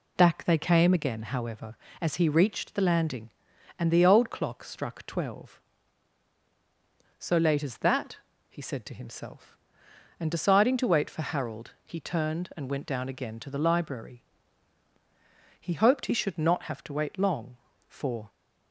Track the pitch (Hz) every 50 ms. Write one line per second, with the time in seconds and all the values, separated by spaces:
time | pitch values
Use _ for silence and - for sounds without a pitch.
0 | _ _ _ - 180 170 - - - - 165 151 - - 175 165 170 180 185 165
1 | - 135 113 110 110 110 127 127 117 117 110 - 117 107 110 _ _ - - -
2 | 175 156 - - 175 156 143 160 190 214 - - - - _ - 196 180 170 170
3 | 160 156 131 113 110 117 _ _ _ _ _ _ _ - - - 175 165 165 170
4 | 175 180 196 226 247 - - - 170 120 123 _ - - - - 143 120 - -
5 | - - - 185 151 127 110 - - - - _ _ _ _ _ _ _ _ _
6 | _ _ _ _ _ _ _ _ _ _ _ _ _ _ _ _ _ _ _ _
7 | _ _ _ _ - - 180 165 165 160 151 147 151 135 - - - 175 233 277
8 | - - - - _ _ _ _ _ _ _ - 135 - 143 123 107 - 117 101
9 | 123 117 - - - 110 - - - - _ _ _ _ _ _ _ - - -
10 | - _ _ _ 170 156 175 160 - 202 190 196 214 247 262 247 262 214 175 151
11 | 147 - - - 143 - - 147 131 117 110 110 117 - _ _ _ - - 160
12 | _ - - 165 156 156 156 165 180 - - - 139 127 139 139 147 - 139 127
13 | 127 127 131 127 131 110 110 113 - 139 131 139 156 165 170 175 165 - 139 113
14 | 117 123 123 120 _ _ _ _ _ _ _ _ _ _ _ _ _ _ _ _
15 | _ _ _ _ _ _ _ _ _ _ _ _ _ - 165 135 208 240 285 -
16 | - - 240 - - 185 - - 151 160 175 - - - 151 - _ - 139 147
17 | 151 - - 185 196 196 156 120 110 120 123 _ _ _ _ _ _ _ - -
18 | - 131 120 113 104 - _ _ _ _ _ _ _ _